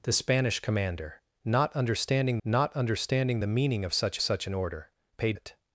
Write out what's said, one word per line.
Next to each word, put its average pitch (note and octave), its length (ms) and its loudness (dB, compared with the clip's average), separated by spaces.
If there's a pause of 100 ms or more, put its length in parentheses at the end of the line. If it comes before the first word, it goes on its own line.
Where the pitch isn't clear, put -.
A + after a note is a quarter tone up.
The B2 80 0
Spanish B2+ 480 2
commander, F2+ 600 -2 (240)
not B2 300 2
understanding B2+ 680 0
not B2 300 2
understanding B2 640 0
the G2+ 80 0
meaning A#2 360 0
of F2+ 80 -4
such - 280 -2
such - 280 -2
an G2 80 -4
order, E2 340 -4 (300)
paid A2 180 0
it. - 240 -10 (200)